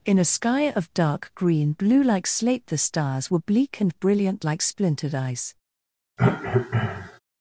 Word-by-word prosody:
In 200 -2 +3
a 180 - +4
sky 260 - +2
of 200 -8 -4
dark 155 -4 0
green 155 -5 +1
blue 220 - +4
like 220 -9 +2
slate 245 +2 0
the 155 - -4
stars 135 -3 -1
were 175 -2 0
bleak 250 +8 0
and 200 -4 +1
brilliant 195 -2 0
like 155 +3 -2
splintered 150 -7 -1
ice. 130 -3 -4
185 Hz, 145 wpm, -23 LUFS, 150-215 Hz, -, a